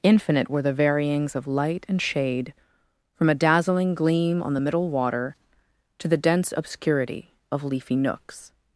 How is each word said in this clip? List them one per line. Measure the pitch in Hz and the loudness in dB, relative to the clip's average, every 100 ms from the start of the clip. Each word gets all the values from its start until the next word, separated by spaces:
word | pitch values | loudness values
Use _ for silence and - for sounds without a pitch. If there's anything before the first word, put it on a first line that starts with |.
Infinite | 196 214 - 147 - | 6 4 4 0 0
were | 143 | 0
the | 143 | 0
varyings | 135 147 147 147 147 147 | 2 2 2 0 -2 -2
of | 135 139 | -6 -4
light | 139 151 170 - | -2 -2 -4 -4
and | 185 | -4
shade, | - 147 135 127 127 - _ _ _ _ _ | -2 -2 -2 -4 -6 -14 _ _ _ _ _
from | _ 160 | _ 2
a | |
dazzling | 147 160 165 170 185 185 | 4 4 4 2 0 0
gleam | 165 160 165 170 175 | 0 2 2 2 0
on | 143 | -2
the | 139 | -2
middle | 139 165 175 | 0 -2 -2
water, | 139 123 120 127 - _ _ _ _ _ _ | -2 -2 -2 -6 -10 _ _ _ _ _ _
to | 160 | -2
the | 160 | 2
dense | 165 175 175 - | 2 2 0 -6
obscurity | - - - 143 123 - - _ _ | -8 -6 -2 0 -2 -8 -14 _ _
of | 143 | -6
leafy | 143 131 - 127 | -4 -6 -2 -2
nooks. | 135 - - - - _ _ | 0 -4 -12 -20 -20 _ _